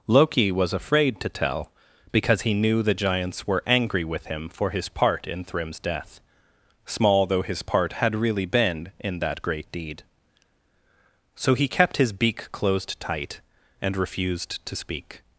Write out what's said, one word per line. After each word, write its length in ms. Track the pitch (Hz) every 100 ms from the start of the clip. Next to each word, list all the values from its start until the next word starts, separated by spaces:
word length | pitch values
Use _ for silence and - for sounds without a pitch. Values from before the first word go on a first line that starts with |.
| -
Loki 440 | 123 156 - 101
was 220 | 92 90
afraid 460 | 95 - 151 143 110
to 100 | -
tell, 420 | - 71 71 85 _ _ _ -
because 300 | 110 - 107
he 120 | 117
knew 280 | 101 110 113
the 120 | 107
giants 540 | 98 98 92 90 - -
were 160 | 95 -
angry 360 | 123 117 92
with 220 | 80 80
him 240 | - 78 78
for 220 | - 98
his 180 | 90 -
part 380 | - 120 85 -
in 160 | 90
Thrym's 360 | 90 87 82 80
death, 400 | 90 78 - - _ _ _ _ _ _
small 400 | - - 110 98
though 180 | 95 95
his 200 | 92 90
part 300 | - 98 87
had 220 | - 117
really 300 | 107 113 101
been 460 | 92 120 104 82 90 _
in 200 | 104 90
that 220 | 82 -
great 300 | - 78 -
deed. 320 | 87 80 76 - _ _ _ _ _ _ _ _ _ _ _ _
So 180 | - -
he 140 | 123 135
kept 300 | - 180 -
his 160 | 123
beak 380 | 98 113 - -
closed 500 | - 101 95 - -
tight, 420 | - 80 73 - _ _ _ _
and 160 | 98 95
refused 680 | 92 - 92 87 - -
to 100 | -
speak. 500 | - - 78 - - _